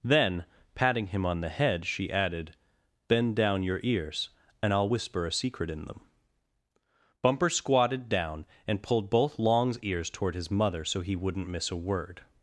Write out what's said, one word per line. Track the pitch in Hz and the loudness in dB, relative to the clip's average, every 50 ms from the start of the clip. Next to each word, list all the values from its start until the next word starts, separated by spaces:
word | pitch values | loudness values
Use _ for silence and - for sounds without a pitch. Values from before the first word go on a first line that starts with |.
| - | 2
Then, | 117 143 156 131 95 90 87 - _ _ _ - _ _ | 4 4 4 4 2 0 -2 -6 _ _ _ -20 _ _
patting | - 131 127 123 120 104 | 0 2 2 2 0 -2
him | 90 95 98 92 | -2 -2 0 2
on | 90 87 85 | 2 0 0
the | 85 80 | -2 -4
head, | - - 143 135 92 85 87 | 0 0 2 2 2 0 -4
she | - - - 98 - | -6 -4 -4 -4 -2
added: | - 98 98 90 87 82 82 78 - _ _ _ _ _ _ _ _ _ _ | 0 0 0 0 -2 -6 -8 -10 -14 _ _ _ _ _ _ _ _ _ _
"Bend | _ 117 117 120 120 107 | _ 4 4 4 2 2
down | 113 110 104 98 95 | 2 2 4 2 2
your | 92 92 92 92 107 | 2 0 0 0 0
ears, | 123 120 92 78 76 - - - - _ _ _ _ _ _ - | 0 0 0 -2 -4 -6 -8 -8 -8 _ _ _ _ _ _ 0
and | 104 101 | 2 2
I'll | 101 101 | 2 2
whisper | 104 120 113 - - - 92 85 | 2 0 -2 -2 -4 -4 -2 -2
a | 82 | -2
secret | - - - 127 - - 85 80 | -2 -2 -4 -4 -4 -4 -4 -4
in | 80 78 80 | -4 -8 -8
them." | - - - - _ _ _ _ _ _ _ _ _ _ _ _ _ _ _ _ _ _ _ _ _ _ _ | -10 -14 -16 -18 _ _ _ _ _ _ _ _ _ _ _ _ _ _ _ _ _ _ _ _ _ _ _
Bumper | - 127 135 143 180 170 | 2 2 4 4 0 0
squatted | - - - - 135 127 123 120 135 127 123 110 | 0 -2 0 2 4 4 4 4 0 -6 -2 -2
down, | 107 92 85 80 78 78 82 _ - _ _ | 0 0 0 -2 -6 -10 -12 _ -20 _ _
and | - 110 98 | -4 -4 -4
pulled | - - 123 113 101 98 | 0 0 0 0 2 2
both | - 117 131 147 - - | 2 2 2 2 0 0
longs | 110 110 113 117 123 127 117 - | 2 4 4 4 4 0 -2 -4
ears | - 101 92 85 82 - | -4 -4 -4 -2 -4 -6
toward | - - 101 92 85 | -6 -2 -2 -2 -2
his | 90 85 80 | -4 -4 -2
mother | 98 101 107 101 85 80 78 | 0 2 2 2 0 -2 -6
so | - - 98 | -4 -4 -4
he | 90 95 98 | -2 -2 -4
wouldn't | 87 92 95 87 95 90 87 | -2 -2 -2 -2 -4 -6 -6
miss | 90 82 - - | -6 -6 -4 -4
a | 92 | -6
word. | 87 85 95 98 90 76 - 90 - - _ _ _ | -6 -2 -2 -2 -2 -4 -8 -14 -20 -20 _ _ _